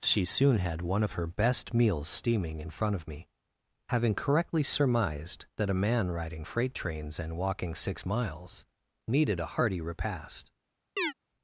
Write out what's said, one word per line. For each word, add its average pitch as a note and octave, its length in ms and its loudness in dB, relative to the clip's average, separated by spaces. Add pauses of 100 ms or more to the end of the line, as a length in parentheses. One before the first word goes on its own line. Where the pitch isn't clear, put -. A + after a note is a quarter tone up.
She F#2+ 220 2
soon C3+ 320 4
had E2+ 240 0
one F#2 220 2
of G#2 120 0
her E2+ 140 -2
best A2 460 0
meals G#2+ 340 4
steaming E2+ 540 0
in D#2 80 -8
front G#2 260 -2
of E2+ 100 -6
me, D2+ 220 -10 (640)
having A2+ 260 2
correctly D#3 480 2
surmised G#2 840 2 (100)
that G#2 120 0
a F#2+ 120 2
man G#2+ 280 2
riding E2 360 -4
freight B2 320 -2
trains D#2 420 -6
and E2 180 -4
walking F2+ 380 -2
six - 320 -2
miles, F2+ 640 -4 (400)
needed A2+ 320 2
a E2+ 180 -4
hearty G2+ 240 2
repast. E2 720 -6 (920)